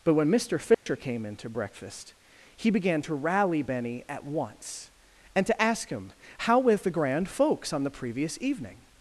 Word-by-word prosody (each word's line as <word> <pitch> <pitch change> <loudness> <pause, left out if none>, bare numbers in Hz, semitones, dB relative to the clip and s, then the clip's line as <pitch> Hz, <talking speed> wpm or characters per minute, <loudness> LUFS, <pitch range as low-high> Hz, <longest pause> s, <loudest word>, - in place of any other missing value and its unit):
But 165 -2 +5
when 155 -1 +4
Mister 240 +5 +2
Fisher 230 - +3
came 120 -4 -6
in 105 0 -9
to 110 +4 -11
breakfast 110 -3 -9 0.4
he 230 - +2
began 190 -8 +2
to 155 +1 -4
rally 165 +1 +2
Benny 125 -2 -5
at 145 - -8
once, 145 +1 -7 0.5
and 195 0 +4
to 220 0 +1
ask 225 0 +2
him 95 -2 -8 0.3
how 230 +1 +5
with 230 -6 +5
the 190 - 0
grand 160 +2 0
folks 280 -2 +1
on 150 -3 -1
the 140 - -2
previous 135 +5 -5
evening. 275 +3 -5
160 Hz, 185 wpm, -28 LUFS, 130-215 Hz, 0.5 s, But